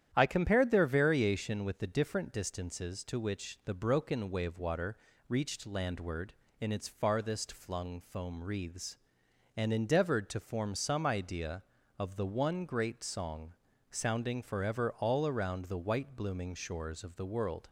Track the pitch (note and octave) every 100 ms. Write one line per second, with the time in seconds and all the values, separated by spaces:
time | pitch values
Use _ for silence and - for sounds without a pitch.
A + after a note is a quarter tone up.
0 | _ - C#3 F3+ E3+ A3 C4 A3 D3 C#3
1 | D3 D#3 G#2 G2 - G#2 G2 - G2 C3+
2 | D3 G3 E3 G#2+ F#2 - F2+ - F2 F#2+
3 | - B2 A2 G2 - - - F#2 A2 C#3+
4 | - C3 G2 F#2 F2 E2+ F2 E2 F2+ A2
5 | - _ _ B2 D3+ - G#2+ G2 F2+ F2
6 | E2+ D#2+ F#2+ - _ _ G#2+ G#2 - -
7 | A2 G#2+ A2 G#2+ - - - F2+ F2+ F2
8 | - G2+ F2+ E2+ F2 G#2 E2+ F2 - -
9 | _ _ _ _ _ - A2 A2 A2 E3
10 | F3+ A#2+ G2 G#2+ - A2+ G#2 F#2+ - D3
11 | D#3 G#2+ F#2 F2 D#2+ F2 _ _ _ -
12 | G2 F#2+ G2 A2 D3 F3+ F3 A#2+ A2+ -
13 | - - E2+ D#2 D#2+ F2 _ _ _ -
14 | A#2+ A2+ A#2+ B2 - G2+ G2 A2+ A#2 -
15 | A2 C3+ D3+ B2 F#2+ F#2 F2+ F#2 F2+ A#2+
16 | C#3 B2 G2+ F#2 F2+ F2 - E2+ D#2+ D#2+
17 | F2 E2+ F#2+ A#2 G2+ D#2+ -